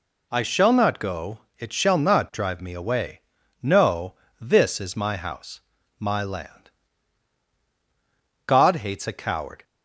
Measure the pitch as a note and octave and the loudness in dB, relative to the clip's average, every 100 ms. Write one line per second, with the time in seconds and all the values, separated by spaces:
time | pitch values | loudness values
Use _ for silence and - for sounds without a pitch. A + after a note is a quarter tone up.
0 | _ _ _ A#2+ A#2 - G3+ B3+ G3 - | _ _ _ -4 -2 2 4 6 2 0
1 | G2+ F2 E2+ A2+ _ _ A#2 - G3 F3+ | -6 -6 -8 -12 _ _ -10 -2 0 2
2 | D#3 F#3 G2+ - F#2+ F2 F#2 F2 F#2 B2 | 2 2 0 -4 -4 -4 -8 -8 -4 -4
3 | E2+ - _ _ _ _ B2+ F#3+ C#3 E2+ | -4 -12 _ _ _ _ 2 4 4 0
4 | F#2 _ _ _ A2+ G3+ C3+ - F#2+ - | -8 _ _ _ 2 4 4 -2 -8 -4
5 | G#2 G2 F2 C#2 - - _ _ _ _ | -4 -4 -8 -10 -14 -20 _ _ _ _
6 | G2+ G#2 G2+ F#2 D#2 - _ _ _ _ | -4 -2 -4 -8 -10 -20 _ _ _ _
7 | _ _ _ _ _ _ _ _ _ _ | _ _ _ _ _ _ _ _ _ _
8 | _ _ _ _ - C3 D#3 E3+ G#2 G2 | _ _ _ _ 2 6 6 2 -6 -6
9 | - - - E2+ C#2+ - _ _ | -8 -6 -4 -4 -6 -14 _ _